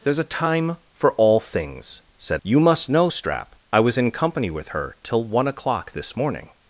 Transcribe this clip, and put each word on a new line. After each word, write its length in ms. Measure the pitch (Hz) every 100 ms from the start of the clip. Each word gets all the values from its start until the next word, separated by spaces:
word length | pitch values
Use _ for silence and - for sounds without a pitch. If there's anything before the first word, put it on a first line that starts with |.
"There's 160 | 139 147
a 40 |
time 540 | 156 - 160 160 165 170 _
for 200 | - -
all 260 | - 110 110
things," 600 | - - 73 64 - - _ _
said 240 | - 78
"you 180 | 92 135
must 300 | 165 160 -
know, 200 | 147 175
Strap, 460 | - - 67 - - _
I 80 | 107
was 180 | 120 123
in 120 | 123
company 400 | - 160 160 101
with 200 | 76 76
her 260 | 76 67 -
till 220 | - 117
one 220 | 113 113 135
o'clock 460 | - 135 110 -
this 240 | 78 - -
morning." 340 | 151 78 - _